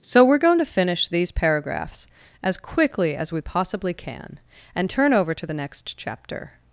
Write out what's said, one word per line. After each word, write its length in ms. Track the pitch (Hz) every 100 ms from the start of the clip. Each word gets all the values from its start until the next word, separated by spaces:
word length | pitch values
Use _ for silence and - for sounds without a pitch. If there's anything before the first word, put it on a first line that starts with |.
So 220 | - 247
we're 140 | 254 285
going 180 | 330 339
to 80 |
finish 420 | 302 - 180 175 -
these 240 | 170 175
paragraphs 760 | - 160 151 147 - - - - _ - _
as 160 | 190 185
quickly 580 | - - 302 - 170
as 160 | 143 156
we 80 | 160
possibly 540 | - 180 185 190 185
can, 460 | 170 - 120 - - _ - -
and 160 | - 185
turn 240 | - 285
over 220 | 240 165
to 100 | 160
the 100 | 156
next 440 | 156 139 - - -
chapter." 560 | - 110 - - - _ _